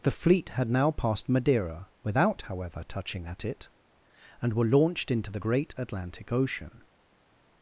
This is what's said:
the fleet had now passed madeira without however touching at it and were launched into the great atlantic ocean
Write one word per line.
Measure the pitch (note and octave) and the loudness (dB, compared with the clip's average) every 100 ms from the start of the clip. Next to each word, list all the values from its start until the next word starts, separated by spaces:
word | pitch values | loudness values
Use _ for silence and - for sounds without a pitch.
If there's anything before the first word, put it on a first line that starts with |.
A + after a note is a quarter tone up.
the | C#3 | 0
fleet | - E3+ F3+ - | 2 4 4 4
had | B2+ A#2 | -2 0
now | B2 D3 | 2 2
passed | D3+ A#2 G#2 - | 2 0 -2 2
madeira | B2+ B2+ B2 F2 D#2+ F#2 _ | 2 4 2 0 -8 -14 _
without | A2 G#2+ F#3+ - | -2 2 2 0
however | - F#2 F2+ - | -8 -8 -8 -10
touching | - G2+ - F#2 E2+ | -8 -8 -6 -8 -8
at | F2 | -6
it | G#2 - - _ _ _ _ _ - - | -8 -8 -14 _ _ _ _ _ -20 -4
and | A#2+ | -2
were | A2 | 0
launched | A2+ C#3 D#3+ F3 - | 4 6 4 0 -2
into | A#2 G2+ | -2 -2
the | G2+ | -4
great | G2+ B2+ D#3 - | 0 0 -2 -8
atlantic | B2+ G2 F2+ - G#2 | -6 -6 -8 -10 -4
ocean | B2 C3 - D#2 - _ _ _ _ _ _ _ _ | 0 0 -4 -10 -16 _ _ _ _ _ _ _ _